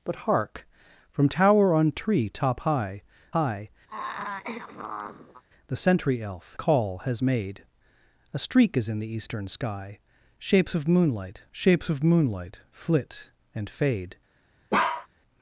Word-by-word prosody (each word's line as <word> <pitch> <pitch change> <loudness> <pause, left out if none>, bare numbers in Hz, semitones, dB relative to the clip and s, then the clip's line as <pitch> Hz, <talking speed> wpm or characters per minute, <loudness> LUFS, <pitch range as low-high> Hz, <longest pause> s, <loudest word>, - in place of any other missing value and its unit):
But - - -5
hark! - - -1 0.4
from 140 0 +3
tower 195 +3 +6
on 155 -1 +4
tree 185 - 0
top 130 +5 -2
high 110 - -2 0.3
high, 115 - -2 2.0
The - - -5
sentry 150 - +2
elf 95 -4 -12
call 120 - +1
has 125 -2 -3
made, 115 -7 -1 0.7
A - - -3
streak 240 - +4
is 120 -4 0
in 110 -1 -4
the 110 +1 -7
eastern 110 -2 -6
sky, 100 0 -6 0.4
Shapes 190 -2 +3
of 165 -3 -2
moonlight 115 - +1
Shapes 180 -4 +3
of 155 -2 -2
moonlight! 135 - +2
flit - - -3 0.2
and 105 -3 -7
fade! 105 -11 -2
130 Hz, 120 wpm, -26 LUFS, 105-165 Hz, 2.0 s, tower